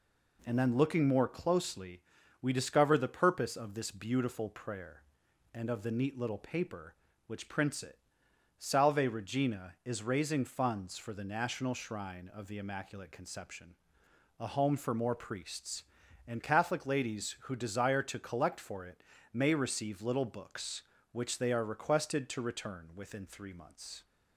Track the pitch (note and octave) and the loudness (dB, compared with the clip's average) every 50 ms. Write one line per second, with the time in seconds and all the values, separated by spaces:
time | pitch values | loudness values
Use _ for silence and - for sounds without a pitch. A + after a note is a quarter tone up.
0 | _ _ _ _ _ _ _ _ - A#2+ A#2+ B2 C3 B2+ A#2 B2 D#3 D#3 - E3+ | _ _ _ _ _ _ _ _ -4 0 2 4 4 4 6 6 4 6 6 4
1 | D3 C#3 C3 C3 B2 - - - - E3+ F3+ F3+ F3 - - G2+ F#2 F2+ F2+ - | 4 6 6 4 4 2 -2 -4 0 2 2 2 2 -2 -8 -10 -12 -12 -14 -16
2 | _ _ _ _ _ _ _ _ - B2+ B2+ C3 B2+ - - D3 D3 C#3+ D3+ C#3 | _ _ _ _ _ _ _ _ -2 0 0 0 0 4 6 6 8 8 6 4
3 | C3 - - - - F3+ F3+ - B2 - - - A#2 G#2 G2+ A2+ A2 - - F#2+ | 4 0 2 6 6 6 6 4 -2 -2 -2 -8 -10 -8 -8 -6 -8 -8 -8 -8
4 | G2+ A2 B2 C3 A#2+ A#2+ - - A2 G2+ - - - - G#2 F#2+ F2 D#2+ D2+ - | -2 2 2 2 2 0 -2 -4 -6 -6 -6 -8 -8 -8 -6 -6 -8 -14 -16 -20
5 | _ _ _ _ _ _ _ _ _ _ - A#2 A2+ A#2 A#2+ G#2+ G2 A#2 A2+ A#2 | _ _ _ _ _ _ _ _ _ _ -8 -6 -2 -2 -2 -2 -2 -2 0 2
6 | C3 C#3 C#3 B2 A#2+ A2+ G#2 G2+ - - - E3 F3+ - - F2 D#2 E2 - _ | 0 0 0 -2 -2 -2 -4 -6 -8 -4 -2 -2 -2 -2 -4 -12 -12 -16 -20 _
7 | _ _ _ _ _ - A2+ - - _ - - D3 D3 - - - D2+ - _ | _ _ _ _ _ -10 -10 -10 -10 _ 0 2 2 2 0 -2 -10 -12 -16 _
8 | _ _ _ _ _ _ _ _ _ _ _ _ - - - C#3 C#3+ D3+ C#3+ C#3+ | _ _ _ _ _ _ _ _ _ _ _ _ -4 2 6 8 8 8 8 6
9 | C3+ B2+ A2 A2+ G#2 F#2 G#2+ C3+ C#3 B2+ A2 F#2+ F#2 F#2 F2+ _ _ B2 A#2+ G#2 | 2 2 2 -2 -6 -2 0 2 2 2 0 -2 -8 -14 -16 _ _ -4 -4 -2
10 | G#2+ A#2 B2+ C#3+ D#3 D3 D#3 C#3+ A#2+ - - - B2+ B2 A2+ G2+ F#2 F2 - - | 0 2 2 2 2 2 2 0 0 0 0 0 2 2 2 0 -6 -8 -12 -10
11 | - - G#2 F#2+ G2+ G2 G#2 A2 A#2+ A#2 - - C3 B2+ - - - - A2+ G#2 | -10 -10 -8 -6 -6 -4 -2 -2 -2 -2 -2 -2 -2 -2 -2 -4 -6 -6 -6 -6
12 | G2 F#2+ F2+ F2+ F2+ F#2 - G#2+ G#2 G2 G#2+ G#2 G2+ G2+ G2+ F#2+ F#2+ - - G2 | -6 -6 -8 -10 -14 -14 -14 -14 -12 -10 -8 -8 -6 -6 -6 -6 -8 -10 -12 -14
13 | F#2+ E2 - - F2+ - - G2+ F2+ - - - E2+ F2 E2+ _ _ _ _ _ | -14 -14 -16 -16 -14 -10 -10 -10 -10 -12 -14 -16 -16 -20 -20 _ _ _ _ _
14 | _ _ _ _ _ _ _ _ A#2 G#2+ - C#3 C#3 C#3+ D3 C3+ - - A#2+ A2+ | _ _ _ _ _ _ _ _ -6 -2 2 4 4 4 4 2 0 -2 0 2
15 | A#2 A#2+ A#2+ A#2+ - - A#2 F#2+ E2+ - - - - - - - - _ _ - | 2 2 0 -2 -4 -8 -8 -8 -8 -10 -12 -10 -10 -10 -10 -10 -12 _ _ -20
16 | - - - - - - A#2 A2+ - - D3 E3 F3 - F3+ C#3+ - C3+ C#3 C#3 | -20 -20 -20 -20 -12 -8 -8 -8 0 4 6 6 6 4 0 -2 0 0 2 2
17 | C3 A2+ G#2+ G#2 F#2+ - - - - - C3 A2+ A#2+ A#2 G2 A#2+ A#2+ C3 C3+ C3+ | 2 0 -2 -4 -6 -8 -10 -10 -6 -6 -4 -2 -2 -2 2 2 4 4 4 2
18 | C3 - - A2+ - - A#2+ A#2 C#3+ F3 - - - - G#2 F#2+ F2+ F2+ F2 _ | 0 -2 -6 -8 -6 -4 0 2 2 0 0 -4 -10 -10 -10 -10 -10 -12 -16 _
19 | - - - - - _ - A#2 C3+ D3+ D#3+ D3+ C3 A#2+ - - G#2+ G#2+ G#2+ F#2 | -20 -20 -20 -20 -20 _ -2 2 4 4 4 4 2 0 0 -4 -4 -4 -6 -4
20 | G#2+ A#2+ B2 C#3 C3+ G#2+ - G#2+ F2+ - _ - - - - - - _ _ _ | -2 0 2 2 0 -2 -4 -12 -14 -12 _ -10 -8 -8 -8 -10 -12 _ _ _
21 | _ _ - A#2 A#2+ - - - B2+ B2 B2 A#2 A2+ G#2+ G#2+ - - - D3+ D3+ | _ _ -6 -6 -4 -4 -2 0 2 2 2 2 0 -2 -4 -6 2 4 4 4
22 | D3 - - D3 C3 - - C3 A#2+ A#2+ A#2 - - A2 F#2+ F2 E2 E2 E2 F#2+ | 4 0 -2 -2 -2 -2 -6 -4 -4 -4 -4 -4 -8 -8 -10 -10 -14 -16 -12 -14
23 | G2 - - G#2 F#2+ - - - G2+ G2 F#2 E2+ D#2 B1+ - - - - - - | -12 -10 -10 -12 -10 -12 -12 -12 -12 -12 -12 -12 -16 -18 -18 -16 -14 -14 -14 -14
24 | - _ _ _ _ _ _ | -16 _ _ _ _ _ _